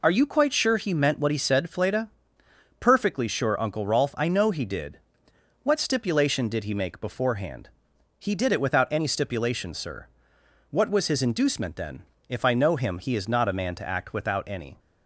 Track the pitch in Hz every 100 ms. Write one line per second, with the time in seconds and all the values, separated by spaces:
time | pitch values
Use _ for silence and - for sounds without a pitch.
0 | 160 190 285 302 294 - 226 226 202 165
1 | 143 - 147 151 - 135 165 - 185 208
2 | 220 _ _ _ _ _ _ _ - 262
3 | 208 - 117 - 113 104 110 110 101 113
4 | 139 - 160 185 220 160 104 95 73 -
5 | _ _ _ _ _ _ 262 302 - 254
6 | 180 151 147 - 113 110 101 101 92 -
7 | 104 - 127 104 90 62 - _ _ _
8 | _ _ - 190 254 160 131 143 127 156
9 | 156 - 143 117 120 120 87 78 85 69
10 | - _ _ _ _ _ _ 151 214 196
11 | 175 143 123 113 277 - 90 78 78 67
12 | - _ _ 123 131 120 151 156 117 90
13 | 131 117 95 120 110 92 92 90 - 92
14 | - 107 107 98 95 95 69 - _ _